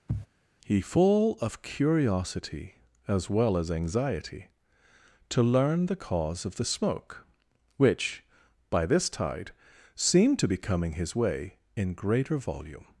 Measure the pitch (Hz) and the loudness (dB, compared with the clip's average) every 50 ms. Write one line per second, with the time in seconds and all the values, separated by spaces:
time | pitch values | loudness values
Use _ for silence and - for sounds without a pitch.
0 | _ - - - - _ _ _ _ _ _ _ - - 107 98 92 - - 165 | _ -4 -6 -6 -6 _ _ _ _ _ _ _ -2 0 0 0 0 2 2 4
1 | 180 196 208 208 214 226 214 - 117 107 - - - - - - 139 151 160 160 | 4 6 4 4 2 0 0 -2 -4 -6 -6 -8 -14 -14 -4 0 2 2 4 4
2 | 143 117 95 92 90 - - 92 - - - 73 - 87 _ _ _ _ _ _ | 2 2 2 0 -2 -4 -6 -8 -8 -8 -10 -10 -12 -14 _ _ _ _ _ _
3 | _ - 104 95 87 - 101 110 120 113 95 87 82 82 85 80 85 82 82 117 | _ 0 0 0 0 0 0 2 2 2 2 0 0 -2 -2 -2 -2 -2 -2 -2
4 | 135 143 104 76 - - - - - _ _ _ _ _ _ _ _ _ _ _ | -2 -2 -4 -6 -6 -10 -14 -14 -16 _ _ _ _ _ _ _ _ _ _ _
5 | _ - _ _ _ _ - 131 117 120 123 127 135 147 160 170 180 180 196 185 | _ -20 _ _ _ _ 0 2 4 4 4 4 4 2 2 0 0 -2 -4 -6
6 | - - 95 85 78 78 85 92 - 98 - - 120 - - - 220 185 101 - | -4 -2 -2 0 0 -2 -4 -6 -8 -8 -6 -4 -4 -4 -4 -2 -2 -2 -2 -4
7 | - _ - - - _ _ _ _ _ _ _ _ _ _ - 135 120 87 - | -8 _ -20 -20 -20 _ _ _ _ _ _ _ _ _ _ 4 6 6 6 4
8 | - - - - _ _ _ _ _ _ _ _ _ _ - 87 82 87 139 180 | -4 -8 -8 -10 _ _ _ _ _ _ _ _ _ _ 0 0 2 2 2 2
9 | - - - - 98 71 - 85 98 - - _ _ - - - - - _ - | 0 -2 -4 -4 -4 -4 -4 -8 -10 -14 -18 _ _ -20 -20 -20 -20 -20 _ -4
10 | - - - 175 208 269 285 - - 92 92 - - - 95 85 85 82 76 87 | -2 4 6 6 6 6 2 2 2 0 0 -2 0 -2 0 0 0 -2 -2 -4
11 | 87 80 - 113 117 98 76 67 73 95 - _ _ _ _ - 98 92 87 - | -6 -4 -2 0 0 0 0 -4 -8 -12 -16 _ _ _ _ -4 -4 -4 -4 -4
12 | - 98 113 127 135 - 160 139 - - 73 71 76 80 73 - - - _ _ | -2 0 0 0 0 -2 -4 -4 -4 -6 -8 -8 -10 -14 -14 -16 -18 -20 _ _